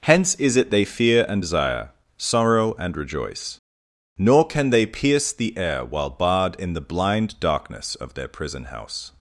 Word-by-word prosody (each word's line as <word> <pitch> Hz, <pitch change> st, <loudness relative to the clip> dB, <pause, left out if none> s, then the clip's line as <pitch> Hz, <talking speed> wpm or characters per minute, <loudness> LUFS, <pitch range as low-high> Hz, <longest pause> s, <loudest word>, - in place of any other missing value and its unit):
Hence 175 Hz, +4 st, +6 dB
is 135 Hz, -8 st, +1 dB
it 130 Hz, -, +3 dB
they 100 Hz, -1 st, +4 dB
fear 115 Hz, +4 st, +3 dB
and 100 Hz, -1 st, -2 dB
desire, 85 Hz, -9 st, -1 dB, 0.3 s
sorrow 115 Hz, -1 st, +2 dB
and 90 Hz, -1 st, -5 dB
rejoice; 75 Hz, -4 st, -7 dB, 0.6 s
nor 140 Hz, +11 st, +6 dB
can 150 Hz, -4 st, -1 dB
they 115 Hz, -3 st, +5 dB
pierce 140 Hz, +6 st, +1 dB
the 115 Hz, -1 st, -5 dB
air 85 Hz, -9 st, -3 dB
while 70 Hz, +3 st, -4 dB
barred 90 Hz, +5 st, 0 dB
in 90 Hz, -3 st, -6 dB
the 80 Hz, -4 st, -8 dB
blind 100 Hz, +7 st, -1 dB
darkness -, -, -3 dB
of -, -, -13 dB
their -, -, -9 dB
prison 70 Hz, -4 st, -9 dB
house. -, -, -10 dB
105 Hz, 165 wpm, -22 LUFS, 85-120 Hz, 0.6 s, Hence